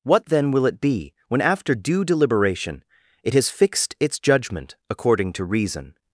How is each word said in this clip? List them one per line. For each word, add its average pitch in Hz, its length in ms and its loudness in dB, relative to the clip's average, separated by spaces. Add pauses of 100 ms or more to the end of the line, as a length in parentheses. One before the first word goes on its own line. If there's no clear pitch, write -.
What 165 240 2
then 147 220 2
will 135 160 2
it - 160 -2
be 110 320 -2 (140)
when, 127 140 0
after 139 340 0
due 160 280 -2
deliberation 107 800 0 (400)
it 123 120 -2
has 135 160 4
fixed - 480 0
its 147 180 -2
judgment 117 600 -2 (140)
according 101 440 0
to 98 100 -6
reason? 87 500 -4 (200)